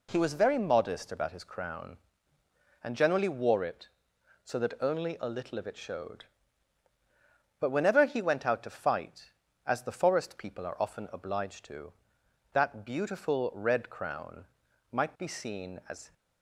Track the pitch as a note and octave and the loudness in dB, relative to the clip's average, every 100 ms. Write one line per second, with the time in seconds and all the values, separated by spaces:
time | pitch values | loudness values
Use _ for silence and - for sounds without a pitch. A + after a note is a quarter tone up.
0 | - E3+ E3 D3+ A#3 C#4+ F#3+ A#2 G2+ E2+ | 0 2 2 4 4 4 6 4 4 -4
1 | - F2+ D#2 F2+ - - F2+ D#2+ E2+ E2+ | -6 -4 -4 -6 -12 -8 -6 -6 -10 -16
2 | _ _ _ _ _ _ _ _ A#2 A#2 | _ _ _ _ _ _ _ _ -8 2
3 | D#3 F#3+ G3 C3 B2 G#2+ F2 - - _ | 4 4 0 2 4 4 2 -6 -20 _
4 | _ _ _ _ - B2+ A#2 - C3+ D#3+ | _ _ _ _ -6 -2 -2 0 -2 0
5 | E3 E3+ A#2+ A#2 B2 A2 G2 - - F2 | -4 -4 -4 -6 -6 -8 -8 -12 -8 -8
6 | E2+ - - _ _ _ _ _ _ _ | -8 -14 -20 _ _ _ _ _ _ _
7 | _ _ _ _ _ _ C#3+ C#3+ E3+ B3 | _ _ _ _ _ _ 0 4 6 6
8 | D4 A#3+ F3+ C#3+ C3 A#2 - - C#3+ G#2+ | 6 4 0 2 2 0 -2 -2 0 0
9 | D#2 - - _ _ _ - A#2+ - - | -4 -16 -20 _ _ _ -2 -2 -2 2
10 | F3+ F#3 - - G2+ - F2+ - G#2 - | 4 4 -2 -12 -12 -8 -8 -2 -4 -4
11 | G#2+ F2+ F#2+ G2 G2 - - D2 D2+ _ | -10 -10 -4 -4 -4 -10 -14 -14 -14 _
12 | _ _ _ _ _ C#3 C#3+ A2 G#2 C3+ | _ _ _ _ _ 2 2 -2 -6 -4
13 | G#3 F#3+ - C#3 B2 G2+ A2 B2 - - | -4 -4 0 0 0 0 2 2 0 -8
14 | F2+ D2+ E2+ E2 F2+ _ _ _ _ A#2+ | -6 -6 -10 -16 -20 _ _ _ _ -2
15 | D#3 - F3 - A#2+ G2+ F#2 F2+ - - | -2 -4 -10 -8 -8 -8 -8 -12 -14 -14
16 | - _ _ _ | -14 _ _ _